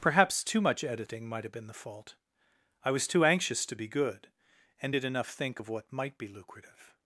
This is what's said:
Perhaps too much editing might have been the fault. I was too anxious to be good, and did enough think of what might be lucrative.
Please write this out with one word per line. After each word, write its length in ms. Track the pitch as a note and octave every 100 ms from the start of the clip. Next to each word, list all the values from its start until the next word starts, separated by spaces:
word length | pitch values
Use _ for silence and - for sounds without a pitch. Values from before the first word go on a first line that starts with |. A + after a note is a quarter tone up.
Perhaps 420 | E3 D#3 F#3+ -
too 180 | - A3
much 220 | F#3 A#2+
editing 460 | C#3+ A#2 G#2+ A2+ A2+
might 140 | A2+
have 100 | G#2+
been 140 | A2+ A2
the 60 |
fault. 420 | G#2+ A#2 G#2 - - _ _ _ _ _ _
I 60 | C3
was 180 | C3+ -
too 160 | F3+
anxious 440 | D#3 F3+ - A#2+ -
to 80 |
be 120 | A2 A2
good, 420 | C#3 C3+ G2 - _ _ _ _ _
and 140 | C#3
did 100 | C#3
enough 260 | C3 C3 A#2+
think 300 | - C3+ B2
of 140 | G#2+
what 200 | A2 -
might 280 | C3 C#3 _
be 80 | G#2+
lucrative. 680 | G2+ F#2 - - _ - _